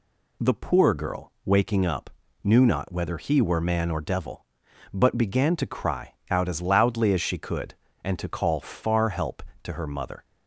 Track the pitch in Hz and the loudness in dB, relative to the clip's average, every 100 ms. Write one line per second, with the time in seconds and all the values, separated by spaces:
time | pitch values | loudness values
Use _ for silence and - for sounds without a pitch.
0 | _ _ _ _ 120 120 - 185 147 78 | _ _ _ _ -2 -2 0 4 4 2
1 | 76 50 - _ - 98 98 101 90 71 | -4 -8 -14 _ 2 2 4 0 0 -2
2 | - - _ _ 101 113 127 73 - 90 | -8 -20 _ _ 4 6 6 2 -2 -4
3 | 85 85 - 143 90 85 87 87 85 78 | -4 -6 0 2 2 2 2 0 0 -2
4 | 78 92 73 - _ _ _ _ - 101 | -2 -4 -4 -14 _ _ _ _ -12 0
5 | 127 117 107 127 147 175 110 - 85 64 | 2 2 0 2 0 0 -4 -4 -4 -4
6 | 58 _ _ 90 90 82 90 98 120 117 | -10 _ _ -2 0 -4 2 4 2 2
7 | 110 92 - 87 - 80 53 - _ _ | 2 2 -2 -8 -6 -6 -6 -14 _ _
8 | 95 92 87 - 90 78 - - 110 110 | -6 -4 -6 -4 -2 -2 -6 -8 -2 0
9 | 110 92 76 - - - - 80 76 69 | 0 -2 -4 -6 -16 -14 -10 -8 -6 -6
10 | 65 - _ _ | -8 -12 _ _